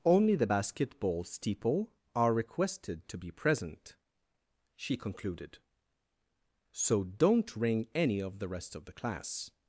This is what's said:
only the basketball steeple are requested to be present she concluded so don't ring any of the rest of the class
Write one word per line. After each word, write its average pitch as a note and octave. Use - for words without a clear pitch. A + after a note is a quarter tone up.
only G3+
the B2
basketball G2+
steeple C3
are A#2
requested -
to F#2+
be F2
present -
she -
concluded F2+
so G2+
don't F3+
ring A2+
any B2
of F#2+
the G2
rest F2
of D2+
the E2+
class -